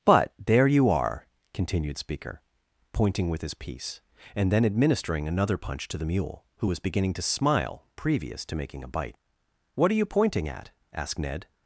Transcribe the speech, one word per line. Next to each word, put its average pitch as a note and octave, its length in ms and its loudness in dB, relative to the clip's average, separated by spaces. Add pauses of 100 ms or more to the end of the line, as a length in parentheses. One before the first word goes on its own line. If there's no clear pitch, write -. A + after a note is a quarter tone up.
But C#3 300 6 (100)
there A#2+ 240 6
you C#3 220 6
are," B1 380 0 (260)
continued D#2 440 -2
speaker, - 440 -10 (500)
pointing G2 380 0
with D#2+ 120 -2
his D#2 120 -8
piece, - 480 -12 (340)
and F#2+ 160 2
then A2 140 4
administering G#2 600 2
another F#2+ 300 0
punch - 320 -8
to - 80 -6
the D#2 80 -4
mule, E2+ 420 -4 (120)
who G#2+ 100 -2
was F#2 140 -2
beginning F#2+ 360 0
to F#2 60 -6
smile A2 640 -2 (100)
previous D#2 500 -4
to - 100 -8
making C#2 280 -6
a B1+ 40 -12
bite. B1+ 280 -6 (600)
"What E3+ 160 2
are A3 40 2
you G#3+ 100 2
pointing G3+ 420 0
at?" - 240 -10 (220)
asked D2+ 260 -6
Ned. C#2+ 280 -4 (180)